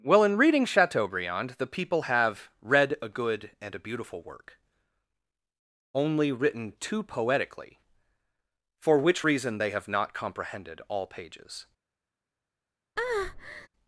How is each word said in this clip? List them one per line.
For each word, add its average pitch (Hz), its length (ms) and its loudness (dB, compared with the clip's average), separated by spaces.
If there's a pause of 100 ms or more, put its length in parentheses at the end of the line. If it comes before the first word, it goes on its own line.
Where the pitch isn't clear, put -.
Well, 185 200 8
in 202 120 4
reading 277 300 6
Chateaubriand, 98 920 0
the 131 80 -2
people 170 360 -4
have 117 460 0 (140)
read 139 400 2
a 113 80 -10
good 110 400 -4 (100)
and 101 160 -12
a 95 40 -12
beautiful 104 420 -10
work, - 360 -20 (1400)
only 151 380 0
written 117 480 -2
too 214 240 -4
poetically, 117 760 -4 (1000)
for 151 180 4
which 160 280 2
reason 131 340 0
they 104 160 -2
have 101 160 -6
not 101 260 -2
comprehended 92 760 -10
all 95 180 -4
pages. - 600 -18 (2250)